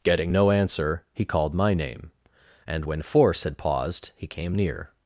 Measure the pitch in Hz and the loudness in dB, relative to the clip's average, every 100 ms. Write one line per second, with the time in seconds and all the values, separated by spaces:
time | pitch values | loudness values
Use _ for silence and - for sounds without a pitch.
0 | - 85 85 92 101 101 98 - 76 80 | 2 2 2 4 4 4 2 0 -2 -4
1 | _ - 107 82 76 82 104 90 69 - | _ -6 -2 0 0 0 0 0 -2 -8
2 | - _ _ _ _ _ - 80 76 78 | -16 _ _ _ _ _ -8 -6 -4 -6
3 | - 151 120 80 - 73 78 67 69 90 | 2 4 4 4 -4 -4 -2 -2 -2 -6
4 | - _ - - 85 95 92 62 - _ | -10 _ -12 -8 -4 0 -2 -4 -12 _